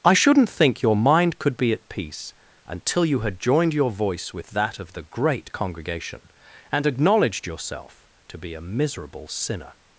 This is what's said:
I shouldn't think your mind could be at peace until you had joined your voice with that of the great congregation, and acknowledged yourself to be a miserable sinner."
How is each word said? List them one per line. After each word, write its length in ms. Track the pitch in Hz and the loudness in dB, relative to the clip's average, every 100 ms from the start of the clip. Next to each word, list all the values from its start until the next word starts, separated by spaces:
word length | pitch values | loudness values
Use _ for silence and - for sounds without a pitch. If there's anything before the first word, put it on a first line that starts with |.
I 120 | - | 6
shouldn't 340 | 185 285 277 240 | 6 6 6 4
think 320 | - 151 113 | 4 2 4
your 160 | 117 104 | 2 4
mind 420 | 120 160 175 - | 4 4 2 0
could 200 | 139 123 | -4 0
be 160 | 120 | 0
at 160 | 107 _ | 0 _
peace 420 | - 90 - - _ _ _ - | -8 -8 -10 -16 _ _ _ -12
until 380 | 90 - 175 | -8 -4 0
you 160 | 170 131 | 2 0
had 180 | 110 92 | -2 -2
joined 360 | 123 147 170 | 2 4 2
your 160 | 151 131 | 2 0
voice 420 | 101 104 87 - | 0 -2 -2 -8
with 200 | 92 - | -10 -6
that 280 | 104 107 - | -4 -2 -4
of 140 | 87 | -12
the 80 | 87 | -12
great 500 | 78 - 147 120 - | -12 -2 -2 -2 -8
congregation, 680 | - 95 82 80 85 - - _ _ - - - | -6 -6 -6 -8 -8 -8 -14 _ _ -20 -20 -4
and 140 | 147 147 | -2 0
acknowledged 600 | 127 160 220 131 - - | 2 2 4 2 -2 -10
yourself 640 | 80 - 73 - - _ _ - | -10 -10 -12 -14 -20 _ _ -18
to 100 | 85 | -14
be 160 | 85 | -12
a 80 | 80 | -10
miserable 640 | 85 113 147 - 76 71 76 | -6 -4 -4 -4 -12 -14 -12
sinner." 460 | - - 98 71 - _ | -10 -6 -8 -10 -20 _